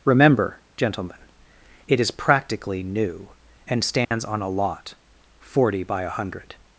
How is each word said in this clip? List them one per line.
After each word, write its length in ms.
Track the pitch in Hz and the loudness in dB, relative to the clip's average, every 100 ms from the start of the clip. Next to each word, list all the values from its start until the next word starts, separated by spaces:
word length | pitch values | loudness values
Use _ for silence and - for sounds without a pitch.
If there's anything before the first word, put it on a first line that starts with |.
Remember, 580 | - 127 151 120 92 - _ - | 4 6 8 6 0 -6 _ -4
gentlemen, 400 | 113 101 90 - - _ _ _ _ - - | -4 -4 -10 -14 -20 _ _ _ _ -20 0
it 120 | 131 | 0
is 120 | 113 | 0
practically 720 | - - 139 - 107 - 95 | -2 0 0 0 -8 -6 -6
new 480 | 92 101 104 82 - _ _ _ - | -4 -4 -4 -6 -18 _ _ _ -6
and 180 | 120 | -4
stands 400 | 110 135 120 113 | -2 -2 -2 -4
on 160 | 101 107 | -4 -6
a 80 | 98 | -4
lot 460 | 95 98 82 - - _ _ _ _ | -2 -2 -4 -16 -20 _ _ _ _
forty 440 | - 139 117 98 | -4 2 2 0
by 200 | 92 98 | -4 -6
a 60 | 90 | -6
hundred." 480 | - 98 92 - - _ | -6 -8 -10 -16 -20 _